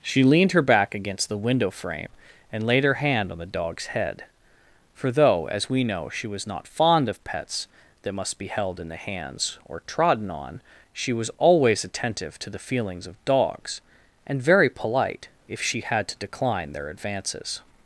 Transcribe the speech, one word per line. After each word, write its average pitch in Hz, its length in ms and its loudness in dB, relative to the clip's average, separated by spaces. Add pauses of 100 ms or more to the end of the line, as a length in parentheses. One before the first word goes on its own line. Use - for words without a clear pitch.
She - 220 4
leaned 165 300 6
her 175 100 4
back 107 320 4
against 98 340 -4
the 104 80 -2
window 113 320 2
frame, 85 380 -8 (440)
and 110 140 -4
laid 123 180 4
her 139 120 2
hand 120 360 0
on 87 60 -10
the 85 80 -8
dog's 87 420 -6
head; 90 360 -4 (720)
for 131 160 -2
though, 120 380 4
as 104 200 -4
we 131 140 2
know, 95 260 -2
she - 160 -8
was 101 220 -8
not 95 200 -8
fond 160 400 4
of 101 160 -6
pets - 440 -8 (340)
that 101 140 -6
must 98 240 -6
be 98 80 -8
held 92 320 -4
in 82 100 -10
the 80 60 -10
hands 82 680 -8
or - 180 -12
trodden 123 500 0
on, 71 280 -10 (320)
she - 220 -4
was 113 240 -2
always 143 460 6
attentive 95 560 -6
to - 100 -10
the 98 100 -10
feelings 95 460 -6
of 92 200 -16
dogs, - 560 0 (440)
and 139 160 -4
very 160 300 6
polite - 580 -2 (180)
if - 140 -8
she - 200 -2
had 107 260 -2
to - 100 -10
decline 98 560 -4
their 71 160 -6
advances. - 720 -8 (240)